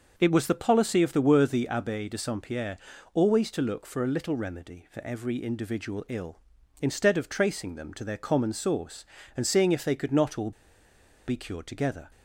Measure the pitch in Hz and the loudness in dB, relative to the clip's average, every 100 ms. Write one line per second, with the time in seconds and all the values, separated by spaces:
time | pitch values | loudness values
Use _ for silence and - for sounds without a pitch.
0 | _ _ 175 160 - 175 - 226 214 185 | _ _ 4 4 2 0 4 4 4 4
1 | 165 156 135 147 139 127 120 117 110 107 | 4 4 6 6 6 2 0 -4 -4 -6
2 | 104 110 - 107 - 120 110 95 - - | -6 -6 -4 -6 -4 -6 -4 -8 -14 -20
3 | - 165 196 220 226 - 123 101 - 135 | -4 2 4 4 0 -2 -2 -2 -6 -4
4 | 127 151 170 135 98 87 85 87 _ - | -2 -2 -2 -4 -4 -8 -14 -18 _ -12
5 | - 120 123 117 113 113 107 113 - 101 | -8 -6 -4 -4 -4 -6 -4 -4 -4 -8
6 | - 117 85 - _ - _ _ 139 - | -6 -8 -8 -12 _ -20 _ _ -4 2
7 | 202 175 - - 202 - 95 78 78 - | 2 2 -4 0 0 0 -10 -10 -12 -10
8 | 101 104 - 147 113 107 196 131 82 - | -8 -6 0 2 2 -2 -2 -2 -4 -16
9 | - - - - 120 190 185 160 - 135 | -20 -20 -12 -4 2 4 4 2 0 -2
10 | 131 143 151 - 110 - _ _ _ _ | 0 2 2 -2 -6 -8 _ _ _ _
11 | _ _ - 123 - 87 - 98 139 98 | _ _ -6 -6 -6 -10 -10 -4 -4 -4
12 | 73 _ | -14 _